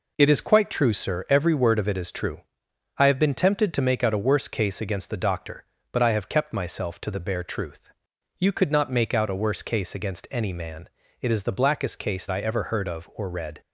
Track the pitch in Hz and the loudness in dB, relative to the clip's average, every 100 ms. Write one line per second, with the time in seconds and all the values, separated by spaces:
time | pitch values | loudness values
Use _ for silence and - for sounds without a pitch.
0 | _ - 143 143 - 214 208 - 131 104 | _ 2 4 4 6 4 4 2 2 2
1 | - 90 - 143 160 151 123 107 98 95 | -2 -4 2 2 4 4 4 4 2 -2
2 | 87 - 95 78 _ _ _ _ _ - | -4 -4 -4 -6 _ _ _ _ _ 2
3 | 139 135 147 135 190 202 202 - 131 127 | 2 4 0 2 2 2 0 2 0 2
4 | 117 104 113 143 - - 104 - 101 101 | 0 2 2 0 0 -2 -2 0 -2 -4
5 | - 101 101 92 - - _ _ _ 123 | -4 -2 -2 -2 -6 -16 _ _ _ 0
6 | 120 110 - 151 - 107 90 - 87 - | 2 0 0 -2 -2 -4 -4 -4 -6 -6
7 | - 95 87 90 87 - 80 - _ _ | -6 -4 -4 -4 -4 -6 -8 -10 _ _
8 | _ _ _ _ 190 - 160 147 143 123 | _ _ _ _ -2 2 0 2 0 0
9 | 113 117 107 95 107 104 - 113 92 98 | 2 0 0 0 -2 -2 -2 -2 -2 -4
10 | 98 92 - 127 107 87 82 80 80 _ | -4 -4 -6 -4 -4 -4 -8 -10 -16 _
11 | _ _ 127 110 117 98 135 151 120 - | _ _ -2 0 0 0 0 0 -4 -4
12 | 120 95 - 95 110 110 92 110 90 82 | -4 -4 -4 -2 -2 -2 -2 -4 -2 -6
13 | - - 98 87 78 76 _ | -10 -8 -6 -6 -8 -10 _